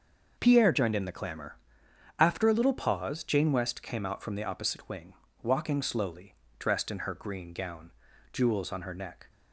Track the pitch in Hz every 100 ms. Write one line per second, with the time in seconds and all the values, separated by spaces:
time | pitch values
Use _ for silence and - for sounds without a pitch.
0 | _ _ _ _ 247 240 214 143 117 107
1 | 95 - 95 80 73 - _ _ _ _
2 | - - 170 - 220 220 262 269 - 92
3 | 92 160 - 143 156 135 120 - - 113
4 | 98 95 - 101 104 92 - - - 95
5 | 87 - _ _ 113 135 160 143 - 117
6 | 98 82 95 _ _ _ 110 101 - 98
7 | - 87 104 95 87 85 92 82 80 -
8 | - - - - 123 104 90 92 92 90
9 | 92 - - _ _